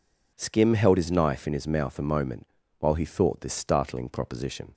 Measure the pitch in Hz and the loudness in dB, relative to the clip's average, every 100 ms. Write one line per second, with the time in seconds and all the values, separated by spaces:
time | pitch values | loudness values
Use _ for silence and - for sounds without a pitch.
0 | _ _ _ - - 113 113 110 104 92 | _ _ _ -12 -2 2 4 6 6 6
1 | 80 87 78 65 - 71 76 78 69 - | 2 2 2 0 -4 -4 -2 -2 -2 -4
2 | 73 76 67 57 - _ _ _ 76 78 | -2 -2 -2 -8 -14 _ _ _ -2 0
3 | 78 - 87 - - - - 76 67 64 | -4 0 0 0 -10 -10 0 0 0 -6
4 | 62 - 62 60 67 - - | -8 -8 -8 -6 -8 -8 -14